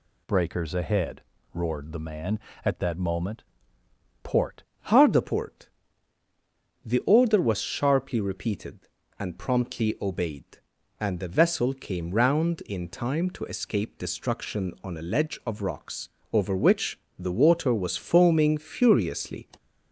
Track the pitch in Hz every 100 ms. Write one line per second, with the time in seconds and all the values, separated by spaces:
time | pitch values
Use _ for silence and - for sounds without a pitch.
0 | _ _ - 98 85 90 80 90 85 104
1 | 78 - _ _ _ 90 85 76 76 78
2 | 78 78 82 107 - - - - 90 82
3 | 87 85 90 113 _ _ _ _ _ _
4 | _ _ - 113 80 - _ _ - 233
5 | 294 151 - 104 - _ - _ _ _
6 | _ _ _ _ _ _ _ _ 110 123
7 | - 226 247 214 127 107 - - 143 139
8 | - 117 98 92 117 98 - - _ _
9 | _ _ 98 - - 123 120 - 110 -
10 | 101 90 87 71 - - _ _ _ _
11 | 104 90 90 104 165 - 123 - - 90
12 | 85 101 127 151 170 170 - 95 87 -
13 | 120 151 180 - - - - 104 104 _
14 | 90 - - 117 - 104 92 - 95 82
15 | 85 113 156 - - 104 98 73 - -
16 | - _ _ 110 95 95 139 214 - -
17 | _ - 90 92 156 165 131 113 90 -
18 | - 175 175 160 151 156 - - 247 147
19 | 85 - - - - - _ _ _